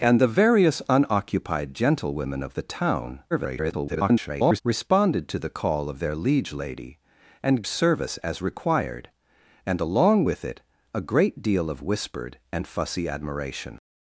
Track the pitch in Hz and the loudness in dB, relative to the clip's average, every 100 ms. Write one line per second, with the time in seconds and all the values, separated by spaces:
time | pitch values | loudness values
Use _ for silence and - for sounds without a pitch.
0 | 120 120 123 113 220 226 175 - - 135 | 6 6 6 6 4 6 4 2 2 2
1 | 143 101 - 95 - 78 71 67 123 156 | 4 0 0 -4 -2 -4 -4 -2 0 0
2 | 76 73 67 67 65 - - - 175 80 | -2 -4 -4 -4 -6 -8 -8 -4 -2 -2
3 | 60 65 _ 151 76 65 78 78 71 69 | -4 -14 _ -4 -4 -4 -4 -2 -4 -2
4 | 101 120 - 71 123 104 120 113 - 190 | 2 2 2 0 2 2 0 -2 2 2
5 | 202 107 76 82 78 - 98 76 73 69 | 4 0 -4 -6 -6 -4 -2 0 -2 -4
6 | 78 78 104 147 101 73 71 64 62 71 | -4 -2 0 0 0 -6 -8 -8 -14 -18
7 | _ _ - _ 135 127 104 - 170 156 | _ _ -20 _ 0 0 0 0 2 2
8 | 65 - 85 78 90 - 165 156 69 60 | -2 -6 -6 -2 -4 -2 -2 0 -2 -8
9 | - _ _ _ _ _ - 90 82 101 | -14 _ _ _ _ _ -4 -2 0 4
10 | 180 214 120 80 67 - _ _ _ 110 | 4 4 2 0 -6 -10 _ _ _ -8
11 | 78 123 185 - 107 95 80 67 73 104 | 0 2 2 0 0 0 0 -4 -4 -4
12 | - - 62 - _ 85 80 - 78 - | -4 -8 -10 -14 _ -8 -6 -6 -4 -4
13 | 82 71 73 73 69 - 65 55 _ _ | -4 -4 -6 -6 -6 -8 -12 -14 _ _